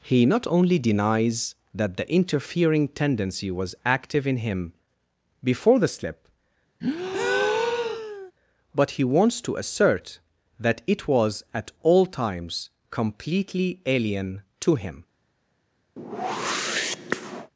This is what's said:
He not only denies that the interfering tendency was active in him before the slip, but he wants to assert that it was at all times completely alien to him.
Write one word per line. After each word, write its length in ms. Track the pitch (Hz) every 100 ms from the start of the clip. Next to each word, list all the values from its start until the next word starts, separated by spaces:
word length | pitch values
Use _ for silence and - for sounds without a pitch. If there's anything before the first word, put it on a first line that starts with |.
He 240 | - 127
not 220 | 120 233 -
only 320 | 175 180 180
denies 760 | 120 104 104 110 117 113 - - _
that 220 | 95 104
the 160 | 90 -
interfering 760 | 170 180 147 - 170 165 156 143
tendency 600 | - 147 120 95 - 98
was 240 | 90 92 -
active 400 | 123 131 - 147
in 120 | 139 127
him 360 | 110 95 85 _ _ _ _ _ _ _
before 360 | 123 123 220 262
the 80 | 165
slip, 400 | - 85 - _ _ _ _ _ _ - 320 370 381 466 403 415 440 466 480 466 440 440 403 381 _ _ _ _
but 160 | - 143
he 140 | -
wants 360 | 127 143 226 -
to 140 | - -
assert 640 | - - 196 98 - - _ _ _ -
that 240 | 117 117 -
it 220 | 202 -
was 340 | 131 110 104 _
at 180 | 113 107 _
all 240 | 160 180 185
times 640 | 143 113 90 85 - - _ _
completely 920 | - 110 104 - 185 190 185 185 180 135
alien 560 | 131 110 98 95 95 _ _
to 140 | - 143
him. 240 | 90 82 - _ _ _ _ _ _ _ _ - - - - - - - - - - - - - - - -